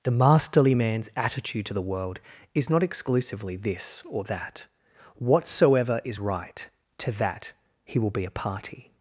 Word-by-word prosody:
"The 130 - +1
masterly 135 +2 +6
man's 110 -3 0
attitude 120 -3 -3
to 100 - -6
the 100 -2 -2
world 95 0 -5 0.3
is 150 -1 0
not 165 +3 +4
exclusively 125 - -2
this 100 -2 -5
or - - -5
that: - - -8 0.5
whatsoever 125 -3 +4
is 115 -5 -7
right, 95 -4 -6 0.3
to - - -2
that - - -4 0.3
he - - -2
will 110 -3 0
be 95 -1 -3
a 90 - -8
party. 100 -2 -8
115 Hz, 155 wpm, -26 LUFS, 100-130 Hz, 0.5 s, masterly